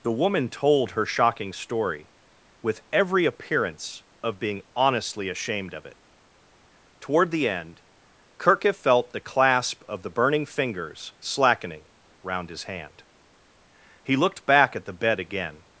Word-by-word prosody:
The 115 - -1
woman 150 - +1
told 140 -3 +2
her 110 - -1
shocking 115 -3 +1
story, 90 -9 -5 0.5
with 110 -1 -3
every 190 -2 +3
appearance - - -3 0.2
of 115 -4 -4
being 100 -1 -4
honestly 120 -6 +1
ashamed 95 0 -5
of - - -12
it. - - -18 1.0
Toward 165 +5 +2
the 160 -3 +1
end, 85 -4 -6 0.6
Kirke 195 +3 +4
felt 125 -5 +2
the - - -5
clasp 130 -2 +2
of - - -8
the - - -9
burning 150 +3 +2
fingers 125 -11 -5
slackening 80 -3 +1 0.4
round 90 -2 -5
his 85 -3 -9
hand. - - -12 1.0
He 135 - +2
looked 185 +8 0
back 140 -2 +7
at - - -8
the 100 - -10
bed 110 +3 +1
again. 90 -4 -7
115 Hz, 140 wpm, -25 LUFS, 95-140 Hz, 1.0 s, back